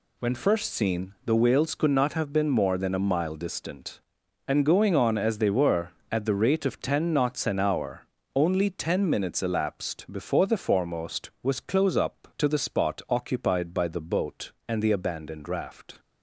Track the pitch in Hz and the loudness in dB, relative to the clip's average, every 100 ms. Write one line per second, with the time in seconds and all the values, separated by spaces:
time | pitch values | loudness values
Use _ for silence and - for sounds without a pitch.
0 | _ _ 120 123 196 214 - - 101 90 | _ _ -4 0 2 2 -2 -2 0 0
1 | 92 - - 113 120 131 160 - 147 135 | -4 -8 0 4 4 4 0 0 2 2
2 | 143 160 147 147 151 120 98 92 92 95 | 2 -2 -2 0 2 2 2 2 0 0
3 | 98 90 80 78 85 - - 69 - - | 0 0 -2 -4 -6 -6 -10 -12 -14 -18
4 | _ _ _ _ - 143 143 185 214 165 | _ _ _ _ -2 0 4 4 4 4
5 | 117 107 110 107 107 107 143 90 85 _ | 4 2 0 2 2 4 4 2 -2 _
6 | _ 113 107 101 113 156 135 - - 143 | _ -4 0 2 2 2 -2 -4 -4 -2
7 | 170 151 123 - 117 98 101 85 69 69 | 0 0 0 -2 -2 0 2 0 -2 -10
8 | _ _ _ 135 165 190 202 - 160 185 | _ _ _ 0 2 2 -2 -2 -2 0
9 | 196 113 92 - 92 85 76 _ - - | 2 2 0 -2 -2 -2 -2 _ -12 -10
10 | - 101 - 139 196 214 - 95 87 85 | -10 -10 -2 0 2 0 2 0 0 -6
11 | 82 - - _ 127 135 - 190 196 127 | -6 -10 -12 _ -4 -4 -2 0 2 2
12 | 80 _ - - 147 147 - - 80 - | -2 _ -20 -4 -2 0 -2 0 0 -2
13 | - 123 - 127 107 90 85 90 87 82 | -4 -4 -2 -2 0 0 0 -2 -2 -2
14 | 80 101 76 _ - _ - 113 107 101 | -2 -2 -2 _ -18 _ -6 0 0 0
15 | 90 82 78 78 76 90 71 - - - | -2 -6 -8 -10 -6 -6 -6 -14 -20 -20
16 | _ _ | _ _